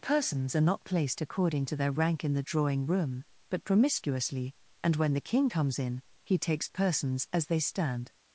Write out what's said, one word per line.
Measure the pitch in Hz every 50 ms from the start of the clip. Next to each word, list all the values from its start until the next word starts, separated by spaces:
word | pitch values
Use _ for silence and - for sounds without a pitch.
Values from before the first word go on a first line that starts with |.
Persons | - - 285 302 285 - 151 135 131 131 -
are | 160
not | 156 170 190 - _
placed | - 185 175 151 131 - -
according | 156 - - - 185 170 156 143 139
to | - 151
their | 139 139 143
rank | 139 151 160 170 165 151 -
in | 147 143
the | 139
drawing | 135 - - 156 147 143 139 135 135
room, | 143 180 196 165 135 127 127 139 - - - - _
but | 190 170 _
promiscuously; | - 196 208 247 294 - - - 151 131 131 - - 139 131 127 131 - _ - - - _ -
and | 170 160
when | 151 156 147 143
the | 139
King | - - - 262 285
comes | 247 - 165 147 139 127 -
in, | 131 123 123 131 _ - - - _
he | - 196
takes | 170 - - 160 151 -
persons | - - - 196 185 160 - - 131 127 127 - _
as | - 175 160
they | - 165 160
stand. | 151 - - - 165 139 123 120 123 - _ _ _ _